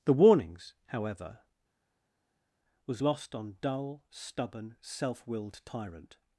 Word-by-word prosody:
The 145 - +7
warnings, 140 - +7
however, 105 -4 -7 1.4
was 130 0 -5
lost 145 +1 0
on 105 -3 -9
dull, 140 +1 -4
stubborn, 115 -3 -8
self 125 -4 -5
willed 105 -3 -7
tyrant. 100 -9 -11
120 Hz, 105 wpm, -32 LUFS, 105-140 Hz, 1.4 s, The